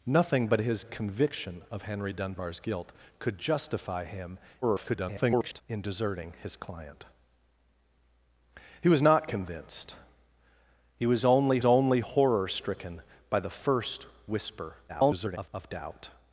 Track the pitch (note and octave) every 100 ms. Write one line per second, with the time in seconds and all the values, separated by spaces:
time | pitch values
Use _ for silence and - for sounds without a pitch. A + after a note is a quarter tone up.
0 | - D3+ E3+ C3+ A2+ A2+ A#2 A2 - -
1 | G#2 G2 D3 - - F2 - G#2 - G2+
2 | G2 F#2+ F#2+ F#2 F2 E2+ - F#2+ F2 -
3 | - _ B2+ G2 - D3+ - A2 - F2+
4 | E2 G2 F2 F#2 - - B2 G2 - G#2+
5 | F#2 G2 B2 A#2+ - - - A2 G2 F#2+
6 | G#2+ F2+ E2+ - F#2+ - - E2+ D2+ -
7 | - _ _ _ _ _ _ _ _ _
8 | _ _ _ _ _ - - - F3 D#3
9 | D3+ D#3 - A2 F2 E2 - - - -
10 | - _ _ _ _ _ _ _ _ _
11 | A#2+ A#2+ B2 C3 C#3 C3 A#2+ B2 C3+ B2+
12 | A2 C#3+ C3+ A2 F#2+ - - F#2+ F2+ E2+
13 | - - _ G#2 F#2+ - - B2+ G#2 -
14 | - - - G#2+ - - D#2+ - - -
15 | C#3 F2+ G2+ F#2+ G2 F#2+ - F2 D2+ -
16 | - - _